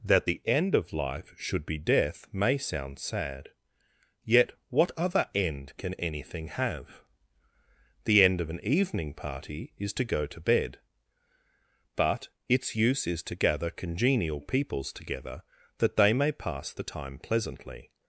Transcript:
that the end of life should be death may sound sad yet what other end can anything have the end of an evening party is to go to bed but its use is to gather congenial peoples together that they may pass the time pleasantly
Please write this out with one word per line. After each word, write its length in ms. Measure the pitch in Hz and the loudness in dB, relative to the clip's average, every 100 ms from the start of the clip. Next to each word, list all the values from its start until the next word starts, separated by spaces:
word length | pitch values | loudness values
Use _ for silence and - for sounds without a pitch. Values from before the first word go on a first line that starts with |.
that 240 | 98 95 | 6 4
the 160 | - 78 | 4 -2
end 300 | 110 131 190 | 0 0 2
of 180 | 135 82 | 0 0
life 400 | 78 67 71 - - | -4 -2 -4 -10 -12
should 280 | - 92 | -4 -4
be 120 | 73 78 | -2 -4
death 500 | 78 131 73 - - | 2 2 2 -4 -10
may 260 | 95 104 139 | 0 0 0
sound 420 | - 76 67 71 | -4 -6 -6 -10
sad 500 | - 107 73 67 - _ _ _ _ _ _ _ | -6 -4 -4 -6 -14 _ _ _ _ _ _ _
yet 300 | 107 117 - - _ | 4 4 4 -4 _
what 220 | 127 175 | 0 0
other 320 | - 175 175 127 | 0 0 0 0
end 380 | 101 87 71 67 - | 0 0 -2 -10 -8
can 160 | 90 | -6
anything 520 | 90 85 76 - 82 80 | -4 -4 -6 -8 -8 -6
have 560 | - 127 76 65 - _ _ _ _ _ _ _ _ _ _ | -4 -4 -4 -10 -20 _ _ _ _ _ _ _ _ _ _
the 180 | - 104 | 4 8
end 160 | 92 90 | 8 6
of 100 | 78 | -2
an 100 | 82 | -4
evening 500 | 98 160 196 101 76 | 0 2 2 -2 -4
party 600 | - 76 67 - 76 - _ | -6 -6 -6 -8 -8 -8 _
is 140 | 101 | -4
to 120 | - | -2
go 200 | 120 76 | 0 0
to 140 | 73 - | 0 -2
bed 400 | 113 117 67 - _ _ _ _ _ _ _ _ _ _ _ | 2 2 2 -8 _ _ _ _ _ _ _ _ _ _ _
but 340 | - 80 92 - _ - | 0 2 0 -6 _ 0
its 280 | 127 - | 0 0
use 300 | 113 113 139 | 2 2 2
is 160 | - 85 | -2 -4
to 120 | - | -6
gather 340 | 90 92 76 85 | 0 2 2 -4
congenial 720 | - 85 85 123 131 80 73 | -4 -6 0 2 2 0 -4
peoples 520 | - - 143 69 67 | -2 -2 0 -4 -6
together 500 | - - 67 65 71 _ _ _ _ | -10 -8 -8 -8 -12 _ _ _ _
that 180 | 113 - | 0 4
they 160 | 104 | 4
may 180 | 120 147 | 4 0
pass 400 | - 90 69 - | -2 -6 -4 -8
the 120 | - | -8
time 360 | - 80 69 67 | -8 -6 -8 -10
pleasantly 720 | - 117 90 62 - 60 - _ | -2 0 0 -8 -12 -14 -14 _